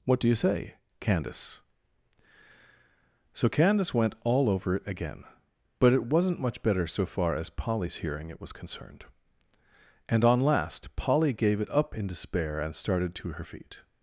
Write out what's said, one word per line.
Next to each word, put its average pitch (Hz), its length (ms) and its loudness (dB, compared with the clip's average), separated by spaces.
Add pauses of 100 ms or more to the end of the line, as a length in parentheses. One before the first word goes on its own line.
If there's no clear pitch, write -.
"What 127 140 4
do 117 80 4
you 120 80 6
say, 185 400 0 (240)
Candace?" 78 640 -2 (1700)
So - 160 2
Candace 190 440 2
went 113 300 2
all 123 260 2
over 95 260 0
it - 120 -6
again; 82 360 -8 (560)
but 123 140 8
it 120 120 0
wasn't 170 340 0
much 127 240 -4
better 92 240 2
so - 180 -2
far 85 300 -2
as 82 140 -6
Polly's 110 480 -4
hearing 76 320 -6
it - 120 -14
was - 100 -12
concerned, - 540 -12 (1040)
and 113 160 4
on 120 160 6
last 131 540 -2
Polly 147 380 2
gave 104 280 2
it 104 80 -4
up 151 260 0
in 107 120 -4
despair 80 520 -4
and 76 160 -4
started 90 400 -2
to 82 180 -8
her 85 100 -8
feet. - 400 -14 (220)